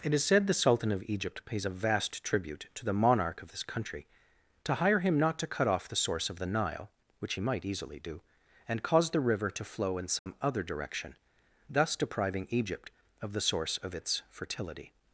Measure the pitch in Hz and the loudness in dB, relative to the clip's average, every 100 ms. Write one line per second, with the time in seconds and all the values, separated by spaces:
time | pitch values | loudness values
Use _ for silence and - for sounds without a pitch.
0 | 156 147 - 196 196 - 135 120 110 98 | 2 2 6 6 6 4 6 6 4 0
1 | - 104 92 - - 107 95 92 110 104 | -2 -4 -4 -8 -6 -4 -2 -2 0 2
2 | - - - 104 82 76 - - 110 101 | 0 -6 -2 0 -2 -10 -12 -6 -2 4
3 | 117 120 85 - 82 - - - - 76 | 6 6 2 -4 -12 -12 -8 -6 -6 -10
4 | - _ _ _ _ _ - 135 180 208 | -14 _ _ _ _ _ -4 2 2 4
5 | 185 151 160 165 160 - 120 92 - 101 | 4 4 2 0 -8 0 2 2 0 -2
6 | - 82 - 87 90 110 90 78 98 _ | 0 -2 -4 -4 -2 0 -2 -4 -12 _
7 | _ _ 101 - 110 110 95 95 67 76 | _ _ -6 -2 -2 -2 -4 -4 -6 -8
8 | 85 76 _ _ _ _ - 113 - 165 | -10 -10 _ _ _ _ -6 -4 4 4
9 | 165 160 123 104 101 - 107 - 95 90 | 4 2 2 2 0 -4 -10 -2 -2 0
10 | 92 - 95 - 139 120 85 76 71 - | -2 -4 -6 -2 -2 0 -4 -4 -4 -8
11 | 76 - _ _ _ _ - 139 160 - | -10 -16 _ _ _ _ -2 0 2 0
12 | 135 - 98 95 92 120 107 87 - _ | -2 0 0 -2 0 0 0 -6 -10 _
13 | _ _ 107 104 - 87 80 - 95 87 | _ _ -6 -2 0 0 -2 -4 -6 -8
14 | - - - - - - 92 76 - _ | -4 -6 -6 -12 -8 -6 -6 -8 -14 _
15 | _ | _